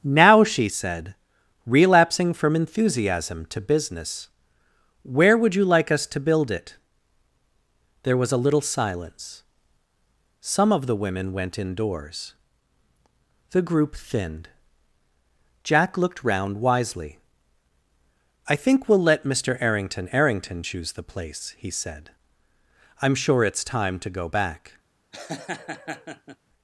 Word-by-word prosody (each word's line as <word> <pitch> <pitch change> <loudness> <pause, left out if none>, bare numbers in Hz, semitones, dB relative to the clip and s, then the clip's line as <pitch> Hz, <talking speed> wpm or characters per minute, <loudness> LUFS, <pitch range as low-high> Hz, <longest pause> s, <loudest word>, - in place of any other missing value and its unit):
"Now," 170 +10 +9
she 170 - 0
said, 90 -1 -6 0.5
relapsing 170 +5 +5
from 155 0 0
enthusiasm 110 - -2
to 95 - -9
business, 140 - -3 0.7
"where 165 - +5
would 230 -4 +1
you 200 +1 +3
like 170 -4 +3
us 150 0 +1
to 150 - -6
build 155 -3 +1
it?" - - -8 1.3
There 125 -1 +1
was 125 +1 -1
a 130 - +2
little 145 +3 +2
silence. 90 - -6 1.0
Some 205 +2 +2
of 160 -10 0
the 120 -3 -1
women 95 -2 -6
went 95 -1 -7
indoors. 95 -5 -7 1.2
The 185 - +1
group 155 -4 -1
thinned. 85 - -8 1.2
Jack 160 +5 +2
looked 180 -4 -3
round 100 -1 -2
wisely. 120 - -2 1.3
"I 150 - +3
think 260 - +1
we'll 205 -4 +5
let 155 -4 +3
Mister 130 -1 -1
Errington 100 -5 -2
Errington 100 - 0
choose 85 -1 -7
the - - -14
place," 75 -3 -12
he - - -12
said. 80 -3 -8 0.9
"I'm 135 0 +2
sure 130 -2 +2
it's - - -1
time 95 -3 -4
to 105 - -9
go 90 -2 -8
back." 95 -3 -5
125 Hz, 120 wpm, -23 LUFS, -, 1.3 s, Now